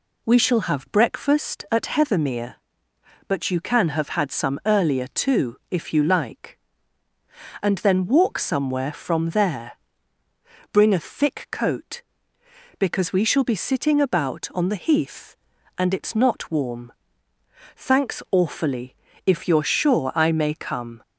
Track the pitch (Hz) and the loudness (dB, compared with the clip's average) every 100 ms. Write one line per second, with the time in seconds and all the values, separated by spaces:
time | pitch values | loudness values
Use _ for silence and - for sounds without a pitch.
0 | _ _ - 240 - 240 180 143 - 202 | _ _ 2 4 4 0 0 -4 0 2
1 | 226 - - 294 - - - 233 - 277 | 2 0 0 0 0 -8 -2 -2 0 0
2 | 302 180 143 120 120 - _ _ _ _ | 2 2 0 -2 -6 -12 _ _ _ _
3 | _ _ _ 190 - 175 - 240 170 147 | _ _ _ -4 0 -2 0 2 2 0
4 | 147 - 143 - 139 139 214 214 170 131 | -4 -4 -2 -2 -2 -2 0 2 2 0
5 | 127 - - 247 127 - _ 165 - 156 | -2 -4 0 0 0 -6 _ -8 0 0
6 | 151 180 123 - - _ _ _ _ _ | 4 2 0 -10 -20 _ _ _ _ _
7 | _ _ _ - - - 208 196 208 185 | _ _ _ -20 -20 -4 -2 0 2 2
8 | 185 285 370 - - 151 135 131 135 - | 2 2 2 0 -2 -2 -2 -2 -4 -8
9 | - 165 165 214 196 131 117 - _ _ | -2 -2 0 0 0 -2 -10 -18 _ _
10 | _ _ _ _ _ - - 208 214 185 | _ _ _ _ _ -20 -2 4 4 2
11 | - - 285 - - - 214 123 _ - | -2 -2 -2 -2 -14 -4 -2 -2 _ -16
12 | _ _ _ _ _ - - _ 180 - | _ _ _ _ _ -20 -20 _ -2 0
13 | 180 185 220 277 254 214 - 262 302 294 | 0 0 2 0 0 -2 -2 0 2 2
14 | 285 175 135 - - 302 180 202 - 254 | 2 0 -2 -6 -8 -2 -2 -2 0 0
15 | 139 - - _ _ _ _ - 185 185 | 0 -10 -18 _ _ _ _ -2 0 0
16 | - 214 254 - - 156 127 120 120 _ | -2 2 2 0 -4 -2 -2 -6 -12 _
17 | _ _ _ _ _ _ - - - 262 | _ _ _ _ _ _ -20 -18 0 0
18 | 269 - - 185 170 - 151 127 127 _ | 2 -6 0 2 2 0 -2 -2 -8 _
19 | _ _ - 170 - 156 147 - 302 208 | _ _ 0 0 2 2 2 0 2 2
20 | 131 165 160 160 151 151 - 131 120 117 | 0 0 0 2 -2 -4 -6 -8 -8 -14
21 | _ | _